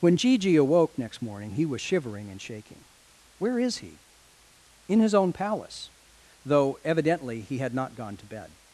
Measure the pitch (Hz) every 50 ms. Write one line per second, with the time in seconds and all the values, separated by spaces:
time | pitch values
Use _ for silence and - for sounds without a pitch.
0 | - 170 175 165 - 247 262 226 185 196 170 151 139 131 160 175 160 151 - -
1 | 120 110 - - 123 110 101 101 104 107 98 139 165 156 127 110 - - 190 180
2 | 139 117 104 101 104 101 95 98 - - 117 107 - - - - - _ _ _
3 | _ _ _ _ _ _ _ _ 180 233 254 240 247 247 - - - 87 76 -
4 | _ _ _ _ _ _ _ _ _ _ _ _ _ _ _ _ _ - 196 226
5 | 220 214 208 202 190 180 160 - 185 208 214 151 90 - - - - - _ _
6 | _ _ _ _ _ - - _ _ 131 147 143 139 135 131 - - 156 165 160
7 | 143 156 170 170 135 123 113 113 107 - 139 123 135 127 117 131 131 - - -
8 | 117 104 101 - - 104 110 107 92 78 78 _ _ _